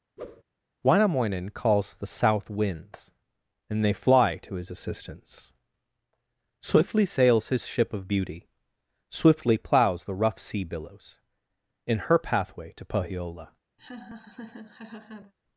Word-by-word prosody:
Wainamoinen 120 Hz, -, +2 dB
calls 105 Hz, -3 st, 0 dB
the -, -, -9 dB
South 105 Hz, 0 st, 0 dB
winds, 100 Hz, -6 st, -6 dB, 0.6 s
And 110 Hz, 0 st, -1 dB
they 105 Hz, -, +3 dB
fly 130 Hz, +2 st, +4 dB
to 95 Hz, -, -12 dB
his 90 Hz, -1 st, -8 dB
assistance; 70 Hz, -, -10 dB, 1.1 s
Swiftly 215 Hz, -1 st, +3 dB
sails 125 Hz, -, +3 dB
his 130 Hz, -2 st, -2 dB
ship 120 Hz, -3 st, -1 dB
of 95 Hz, -3 st, -7 dB
beauty, 95 Hz, -4 st, -4 dB, 0.6 s
Swiftly 155 Hz, -9 st, +4 dB
plows 120 Hz, -, +2 dB
the 100 Hz, -, -6 dB
rough 110 Hz, +3 st, 0 dB
sea 100 Hz, -3 st, -5 dB
billows 80 Hz, -3 st, -12 dB, 0.7 s
In 115 Hz, -2 st, 0 dB
her 170 Hz, +8 st, +4 dB
pathway 120 Hz, -, -4 dB
to -, -, -16 dB
Pohyola. 85 Hz, -5 st, -6 dB
105 Hz, 110 wpm, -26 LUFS, 95-125 Hz, 1.1 s, fly